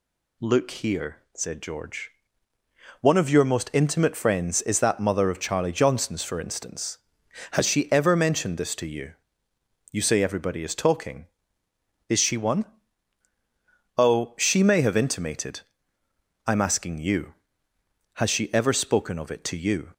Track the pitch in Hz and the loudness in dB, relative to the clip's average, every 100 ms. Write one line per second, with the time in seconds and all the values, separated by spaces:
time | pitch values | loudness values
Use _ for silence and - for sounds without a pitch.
0 | _ _ _ _ 113 123 123 - 113 92 | _ _ _ _ 2 2 0 -6 -2 -2
1 | 73 - _ - 87 78 - 78 80 - | -4 -10 _ -10 -8 -8 -10 -10 -10 -12
2 | - _ _ _ _ _ _ _ - - | -14 _ _ _ _ _ _ _ -20 2
3 | 131 185 143 147 131 127 - 139 147 165 | 4 6 6 6 6 2 0 2 2 2
4 | 160 - 117 95 87 87 - 107 117 - | 0 2 0 2 0 -2 -2 0 0 2
5 | 104 101 98 87 - 95 90 87 139 127 | 0 2 0 -2 -4 -2 -2 2 2 2
6 | - 82 - 85 - - - - - - | -4 -6 -6 -8 -8 -10 -12 -10 -10 -10
7 | _ _ _ - - - - 147 - 143 | _ _ _ -20 -6 -2 0 0 2 2
8 | 156 175 160 151 98 85 87 - 82 76 | 4 2 2 0 -4 -4 -6 -6 -8 -8
9 | 69 - _ _ _ _ _ _ - 104 | -12 -16 _ _ _ _ _ _ -8 -4
10 | - 107 95 95 87 85 80 - 160 160 | 2 2 2 -2 -4 -6 -8 -2 0 0
11 | - 67 82 _ _ _ _ _ _ _ | -6 -14 -18 _ _ _ _ _ _ _
12 | _ 113 - 117 107 160 214 _ _ _ | _ 0 0 -2 0 -2 -4 _ _ _
13 | _ _ _ _ _ _ _ _ _ - | _ _ _ _ _ _ _ _ _ 2
14 | 123 117 117 - - 190 196 196 123 98 | 4 4 0 -4 0 2 4 4 2 2
15 | 131 - 82 76 - - _ _ _ _ | 0 -4 -6 -8 -10 -10 _ _ _ _
16 | _ _ _ _ - 107 98 - 87 80 | _ _ _ _ 0 2 2 -2 -6 -4
17 | 82 95 73 _ _ _ _ _ _ _ | 0 0 -2 _ _ _ _ _ _ _
18 | _ - 113 - 113 113 123 123 - 113 | _ -4 -2 0 0 2 2 0 2 0
19 | - 85 76 80 - 87 92 95 87 | 0 -8 -8 -8 -8 -4 -2 -2 -4